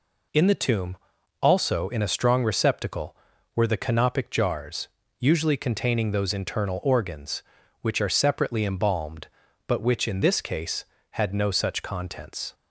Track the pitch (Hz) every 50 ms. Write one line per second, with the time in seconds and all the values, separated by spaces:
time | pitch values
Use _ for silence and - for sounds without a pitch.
0 | _ _ _ _ _ _ - 151 170 196 196 - - - 117 101 90 90 90 -
1 | _ _ _ _ _ _ _ _ - 143 175 196 - - 95 85 90 95 120 110
2 | 107 95 - - - 120 123 131 123 110 101 - - 143 - - - 107 - 87
3 | 76 - _ _ _ _ _ _ _ _ _ 117 117 107 110 - - - 117 113
4 | 123 123 - 139 123 _ - - 104 92 82 76 71 73 - - - _ _ _
5 | _ _ _ _ 120 131 170 156 156 156 147 - - 131 110 - - 123 120 117
6 | 110 107 101 101 101 90 104 98 95 - - 110 104 98 92 95 - 143 131 123
7 | 104 92 80 73 73 - - - _ _ _ _ _ _ _ _ - 113 - -
8 | 107 98 - - - 143 - - 135 - 120 110 107 101 98 92 107 104 95 85
9 | 78 76 80 80 - - _ _ _ _ _ _ _ - 123 110 107 120 123 -
10 | - 113 95 95 101 175 185 - - - 98 - 82 - - - - _ _ _
11 | _ _ - - 107 95 98 101 104 104 92 - - 98 - - - - 101 90
12 | 90 87 - - 76 76 - - - - - _ _ _